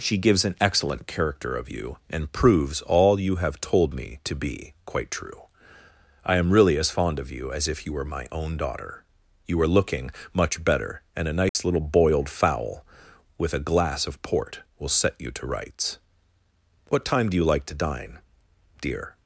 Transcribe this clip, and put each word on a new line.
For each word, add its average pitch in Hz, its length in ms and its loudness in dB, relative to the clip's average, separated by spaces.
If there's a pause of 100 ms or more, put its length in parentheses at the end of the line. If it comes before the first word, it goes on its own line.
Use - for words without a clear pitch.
She - 160 -2
gives 98 280 4
an 95 140 -2
excellent 73 460 0
character 71 500 -4
of 62 140 -8
you, 57 280 -10 (120)
and 78 220 -6
proves 76 500 4
all 98 380 4
you 95 160 0
have 82 260 -4
told 87 320 2
me 60 300 -10
to - 100 -6
be 69 400 -8 (120)
quite - 260 -6
true. 50 320 -12 (840)
I 92 120 2
am 87 120 2
really 95 300 8
as 78 100 0
fond 82 300 0
of 67 120 -10
you 65 220 -8
as 76 140 -4
if 76 180 -6
you 76 80 -6
were 71 120 -6
my 67 260 -10
own 80 260 -6
daughter. - 460 -8 (420)
You 85 140 0
are 80 80 4
looking 80 440 2 (220)
much 85 300 0
better; 64 400 0 (120)
and 80 120 -2
a 78 60 -2
nice 92 320 0
little 87 160 2
boiled 76 480 4
fowl, 58 560 -2 (540)
with 82 160 -2
a 71 120 -4
glass 82 400 2
of - 140 -12
Port, - 400 -4 (160)
will 71 160 -4
set - 260 0
you 60 120 -10
to - 160 -10
rights. - 500 -8 (920)
What 139 140 0
time 117 280 0
do 90 60 0
you 85 80 4
like 76 200 2
to 76 160 -10
dine, 64 380 -6 (640)
dear?' 64 320 -8 (100)